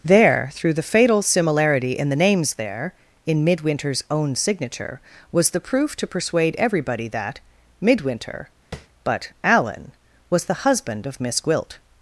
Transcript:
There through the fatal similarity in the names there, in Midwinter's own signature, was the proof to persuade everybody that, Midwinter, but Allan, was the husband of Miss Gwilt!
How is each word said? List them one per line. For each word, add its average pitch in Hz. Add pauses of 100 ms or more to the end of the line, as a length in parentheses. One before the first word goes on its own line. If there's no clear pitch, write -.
There 156
through 165
the 151
fatal 220
similarity 151
in 143
the 139
names 175
there, 113 (320)
in 156
Midwinter's 151
own 147
signature, - (320)
was 165
the 180
proof 277
to -
persuade 165
everybody 135
that, 110 (400)
Midwinter, 135 (540)
but 120 (120)
Allan, 175 (380)
was 175
the 190
husband 127
of 139
Miss 123
Gwilt! - (240)